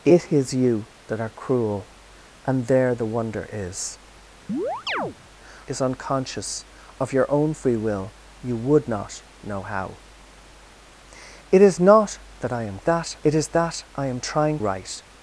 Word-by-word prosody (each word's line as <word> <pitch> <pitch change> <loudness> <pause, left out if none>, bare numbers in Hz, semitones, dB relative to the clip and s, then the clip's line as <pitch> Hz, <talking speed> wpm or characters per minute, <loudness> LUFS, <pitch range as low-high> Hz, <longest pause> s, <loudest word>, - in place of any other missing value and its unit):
"It 175 -1 +6
is 135 -3 +3
you 125 -4 +1 0.2
that 110 +1 -4
are 110 - -4
cruel, 110 -4 -2 0.6
and 130 -2 0
there 130 -1 +4
the 120 -1 -3
wonder 110 -1 -4
is, 95 -3 -6 1.7
is - - -5
unconscious, 130 0 -3 0.3
of - - -3
your 130 -1 +3
own 150 +2 +3
free 130 -6 0
will 105 -2 -3 0.3
you 125 -2 -4
would 140 +5 +3
not 105 -4 -6 0.2
know 100 -1 -7
how." 95 -4 -7 1.5
"It 190 +1 +9
is 195 -4 +9
not 205 +3 +7 0.2
that 125 0 -4
I 120 -2 -3
am 100 -2 -9
that, 165 0 +1
it 150 - +4
is 155 -1 +2
that 165 0 +1
I 140 0 -3
am 125 -1 -4
trying 150 +3 0
right. 95 -5 -4
125 Hz, 145 wpm, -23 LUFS, 110-150 Hz, 1.7 s, It